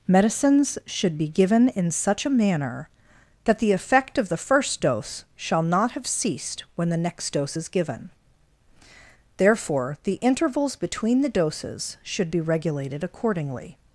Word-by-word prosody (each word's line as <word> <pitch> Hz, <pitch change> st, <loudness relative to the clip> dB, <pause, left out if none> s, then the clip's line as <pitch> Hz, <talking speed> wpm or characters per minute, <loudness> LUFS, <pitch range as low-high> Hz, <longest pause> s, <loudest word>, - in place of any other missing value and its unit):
Medicines 265 Hz, +9 st, +4 dB
should 180 Hz, -8 st, -2 dB
be 160 Hz, -1 st, -1 dB
given 195 Hz, +10 st, +5 dB
in 185 Hz, -8 st, -2 dB
such 200 Hz, -, 0 dB
a -, -, 0 dB
manner 165 Hz, -, 0 dB, 0.6 s
that 225 Hz, -2 st, +3 dB
the 225 Hz, -3 st, +3 dB
effect 260 Hz, +9 st, +2 dB
of 235 Hz, -9 st, 0 dB
the 165 Hz, -, -1 dB
first 270 Hz, -, +1 dB
dose -, -, -2 dB
shall 160 Hz, -, -1 dB
not 180 Hz, +9 st, +2 dB
have 290 Hz, -4 st, -8 dB
ceased -, -, -2 dB
when 170 Hz, -1 st, -1 dB
the 165 Hz, -, 0 dB
next 175 Hz, +1 st, -3 dB
dose 140 Hz, +2 st, -3 dB
is 160 Hz, 0 st, -5 dB
given, 175 Hz, -8 st, -4 dB, 1.3 s
therefore 150 Hz, -, +2 dB
the 195 Hz, -3 st, -2 dB
intervals 270 Hz, +2 st, +1 dB
between 225 Hz, +9 st, 0 dB
the 290 Hz, -, +1 dB
doses 175 Hz, -, -3 dB
should 200 Hz, -7 st, -3 dB
be 175 Hz, -, 0 dB
regulated 155 Hz, -3 st, -3 dB
accordingly. 170 Hz, -, -5 dB
185 Hz, 150 wpm, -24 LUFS, 160-235 Hz, 1.3 s, given